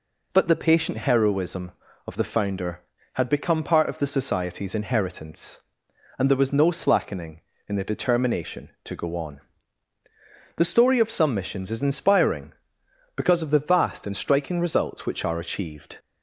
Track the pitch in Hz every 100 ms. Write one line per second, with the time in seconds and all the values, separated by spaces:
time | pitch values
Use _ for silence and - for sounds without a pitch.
0 | _ _ _ 190 175 160 - 165 - 107
1 | 135 120 107 98 90 92 90 _ _ _
2 | - 98 107 113 101 95 90 85 _ _
3 | _ - 123 147 - 160 151 156 151 139
4 | 143 139 - 95 90 - 98 107 104 123
5 | 92 - 80 78 - - _ _ _ _
6 | _ - 131 135 135 143 165 165 - 107
7 | - 92 82 82 _ _ - 101 98 107
8 | - 120 127 98 80 - 73 _ - 90
9 | 85 85 80 71 _ _ _ _ _ _
10 | _ _ _ - _ - 175 - 247 254
11 | 214 - 151 107 90 95 95 110 139 139
12 | - 196 127 76 71 _ _ _ _ _
13 | _ - - 170 156 147 143 180 113 -
14 | 104 98 - 143 - 175 170 120 78 -
15 | - - 87 85 85 - 85 76 - -
16 | _ _